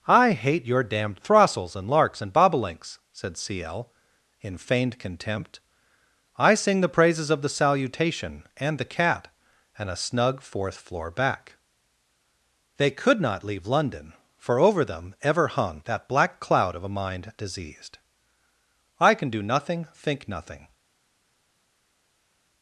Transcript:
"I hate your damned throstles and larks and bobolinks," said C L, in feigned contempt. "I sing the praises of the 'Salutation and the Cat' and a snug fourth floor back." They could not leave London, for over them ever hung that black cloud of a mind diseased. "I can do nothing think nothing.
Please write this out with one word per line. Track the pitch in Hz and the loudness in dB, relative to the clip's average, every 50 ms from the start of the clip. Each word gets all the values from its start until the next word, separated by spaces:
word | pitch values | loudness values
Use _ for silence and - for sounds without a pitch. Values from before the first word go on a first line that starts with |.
| _ | _
"I | - 185 233 247 240 185 | 6 6 6 6 4 2
hate | 113 107 135 151 175 123 | 0 0 0 0 0 -2
your | 117 123 131 123 | 0 0 0 0
damned | 98 107 107 107 104 98 - | 0 -2 -2 -2 -4 -6 -10
throstles | - - 208 214 202 165 - 113 90 85 - | 0 4 6 6 6 6 2 -4 -8 -6 -8
and | 101 92 | -8 -4
larks | 110 139 156 139 - - - | 2 4 4 4 2 0 -8
and | 113 98 92 | -10 0 4
bobolinks," | 156 185 190 165 135 107 90 82 - - - - _ _ _ | 4 4 6 4 2 -2 -2 -6 -10 -16 -20 -20 _ _ _
said | _ - - 98 82 | _ -10 -10 -10 -10
C | - - - 101 90 | -10 -10 -8 -8 -8
L, | 82 80 82 107 117 _ _ _ _ _ _ _ _ _ _ _ | -6 -8 -8 -10 -10 _ _ _ _ _ _ _ _ _ _ _
in | - 104 90 | -12 -12 -12
feigned | 80 - - 131 123 127 127 110 | -12 -2 0 0 0 0 -2 -4
contempt. | _ - 98 90 87 - 110 107 104 82 - - - _ _ _ _ _ _ _ _ _ _ _ _ _ _ _ | _ -10 -12 -10 -8 -6 -6 -6 -6 -8 -12 -16 -20 _ _ _ _ _ _ _ _ _ _ _ _ _ _ _
"I | - 127 180 214 | 2 4 4 4
sing | 214 - 202 196 190 | 4 2 0 2 2
the | 180 170 | 2 2
praises | - - 165 170 165 160 156 143 | 4 4 4 4 4 0 0 -2
of | 156 143 139 | -2 0 0
the | 143 | -6
'Salutation | - - 151 143 143 139 135 123 - - 165 170 - - - 82 76 73 - _ _ | 0 2 2 2 2 2 -2 -4 -2 -2 -2 -2 -2 -4 -8 -10 -10 -12 -18 _ _
and | - 135 147 156 131 | -6 -4 -4 -2 -4
the | 127 | -6
Cat' | - - - 170 170 143 95 - - _ _ _ _ _ _ _ _ _ | -6 -2 0 0 0 0 -2 -6 -20 _ _ _ _ _ _ _ _ _
and | - 107 98 | -8 -6 -6
a | 87 | -6
snug | - - - - 120 120 131 131 139 | -6 -6 -4 0 0 0 0 0 -4
fourth | - - - 101 98 95 90 | -12 -10 -8 -6 -6 -6 -8
floor | - - - 87 85 80 85 | -10 -16 -10 -10 -8 -8 -6
back." | 85 - 131 135 110 - _ - _ _ _ _ _ _ _ _ _ _ _ _ _ _ _ _ _ _ _ _ _ _ _ _ _ | -4 -2 -2 -2 -2 -4 _ -20 _ _ _ _ _ _ _ _ _ _ _ _ _ _ _ _ _ _ _ _ _ _ _ _ _
They | - 143 143 | 0 0 0
could | 139 - - 240 285 220 | 0 0 2 2 2 2
not | 160 117 98 90 - | 0 -2 -2 -4 -6
leave | 104 104 95 85 | -8 -8 -6 -4
London, | 104 127 151 156 123 85 73 76 80 - _ _ _ _ | -2 -2 -2 -2 -2 -6 -10 -16 -18 -20 _ _ _ _
for | _ - - 123 123 | _ -4 -2 2 4
over | 160 208 214 175 135 | 4 4 4 2 -2
them | - 85 80 87 92 - _ | -2 -4 -10 -12 -14 -14 _
ever | - 143 156 170 156 127 | -2 0 2 2 0 0
hung | - 139 113 90 78 76 - | 0 -2 -2 -2 -4 -10 -6
that | - 113 101 - - | -6 -6 -6 -4 -2
black | 123 139 165 180 - _ | 2 2 2 0 -2 _
cloud | - - 165 131 104 92 85 | 0 2 4 4 4 2 -2
of | 85 92 | -6 -10
a | 98 | -6
mind | 101 101 98 95 92 92 90 110 - | -6 -4 -4 -4 -6 -8 -12 -14 -12
diseased. | - 113 95 - 101 87 76 - - - - - _ _ _ _ _ _ _ _ _ _ _ _ _ _ _ _ _ _ _ _ _ | -10 -10 -10 -10 -10 -12 -14 -16 -20 -20 -20 -20 _ _ _ _ _ _ _ _ _ _ _ _ _ _ _ _ _ _ _ _ _
"I | 165 202 220 | 4 4 4
can | 220 165 131 | 4 -2 -4
do | 113 107 101 | -4 -4 -2
nothing | 104 123 147 - - 175 170 165 | 0 -2 -2 -2 -2 -6 -6 -6
think | - _ - - 156 143 135 - | -12 _ -6 -4 -4 -4 -4 -8
nothing. | - 98 82 - - 76 71 - _ _ _ _ _ _ _ _ _ _ _ _ _ _ _ _ _ _ _ _ _ _ _ _ _ _ _ _ _ _ _ _ _ _ _ _ _ _ _ | -10 -10 -10 -10 -12 -18 -18 -18 _ _ _ _ _ _ _ _ _ _ _ _ _ _ _ _ _ _ _ _ _ _ _ _ _ _ _ _ _ _ _ _ _ _ _ _ _ _ _